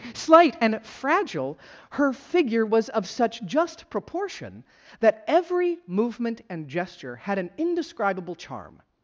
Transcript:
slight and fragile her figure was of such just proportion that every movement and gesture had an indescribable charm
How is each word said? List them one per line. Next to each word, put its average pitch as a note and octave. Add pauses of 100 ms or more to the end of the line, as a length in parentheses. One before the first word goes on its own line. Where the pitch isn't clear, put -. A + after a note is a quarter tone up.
(120)
slight D#4+
and A3
fragile C4 (320)
her C#4
figure A3+
was A3
of G#3
such -
just D4+
proportion F#3 (360)
that A3
every F4
movement A3+
and D#3+
gesture C#3
had G3
an F3+
indescribable G3+
charm F#2 (240)